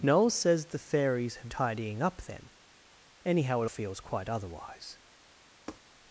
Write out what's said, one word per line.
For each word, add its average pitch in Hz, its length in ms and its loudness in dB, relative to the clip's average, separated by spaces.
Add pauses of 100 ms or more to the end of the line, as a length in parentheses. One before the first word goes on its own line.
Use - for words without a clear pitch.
Noel 170 280 6
says 170 360 4
the - 120 -6
fairies 127 580 0
have 117 140 -12
tidying 113 540 -2
up 180 180 0
then. - 300 -14 (760)
Anyhow 131 380 2
it 113 40 0
feels 101 320 -6
quite - 300 -6
otherwise. 98 720 -8 (1120)